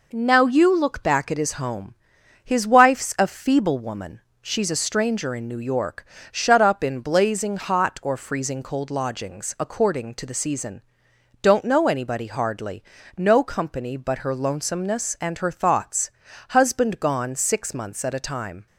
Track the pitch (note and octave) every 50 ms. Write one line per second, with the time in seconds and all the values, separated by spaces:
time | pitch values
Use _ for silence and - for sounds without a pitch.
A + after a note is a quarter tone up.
0 | _ _ - A3+ A#3 B3 B3+ B3+ C4 B3+ B3 D4 E4+ F4+ F#4+ E4+ D#4 C#4 - -
1 | _ D#3+ D3 C3+ C#3+ - D#3+ C#3+ D3+ D3 - - C3+ B2 A#2 G2+ G2 - - _
2 | _ _ _ _ _ _ _ _ _ - B3+ B3 G#3 G#3+ A#3+ B3+ B3+ C4 C4+ -
3 | - - - - G3 F#3 - - - C4 C4 C#4+ G3+ F3 C#3+ B2 A2+ A2+ G#2+ G2+
4 | F#2+ E2+ - A#2 _ _ _ _ _ - - A3+ G#3 E3 D#3+ C#3+ - - - G#3+
5 | G#3+ A#3 A3+ G#3 - C3 B2 A#2 A#2 A#2 A#2+ A#2 A#2 B2+ C3 B2 G#2+ E2+ - -
6 | - _ - - - - - - - - A#3 A#3 A3 G3 G3 _ D#3+ C3+ C3+ B2+
7 | A#2 D3 D#3+ F#3 G3+ A3 A3 F#3+ A3 G#3 G3+ F#3 - - F#3+ F3+ F#3 - - -
8 | - C#3 C3+ - - - D3 C3+ C3+ C3+ C3+ C3 B2+ - D3 C#3 C#3+ C#3 C#3 C#3
9 | C3 B2 A2+ - G#2+ F#2+ F#2 G2 - - - - D#3 _ - - A3+ G#3 E3 C3+
10 | A2+ A2+ A#2 - - B2+ A#2 - - D3+ D3 C3 - A2+ G2 G2 _ _ _ _
11 | _ _ _ _ _ _ _ _ - G3 G3+ G#3+ - A#3 C4 D4+ E4+ C4 D#3+ C3
12 | B2+ A#2+ A#2+ A2+ A#2 A2 G2+ C3+ A#2+ A2+ A2 G2+ A2 G#2 F#2 F#2 _ - - -
13 | - - - - F3+ G3 A3 C4 C#4 - - G#3 E3 D#3 - C3+ B2 B2 C3 C3+
14 | B2+ C3 C3 - - C#3 C3+ B2+ C3+ C3+ C#3+ D3+ - - E3+ F3+ F#3 G3 G#3+ A#3
15 | - - - _ E3+ E3+ E3+ - F#3 F3 - _ - F3+ D#3 A2 - _ - -
16 | - - _ _ _ - - - - _ - B3+ C4+ B3 - - B3+ A3+ F#3+ -
17 | - D3+ C#3 B2+ B2 B2+ C3 - - - - - - - - C3 A2 G2+ G2+ -
18 | - C3 B2 C3 - - C#3+ B2 A2 G2+ E2+ F#2 G#2 _ _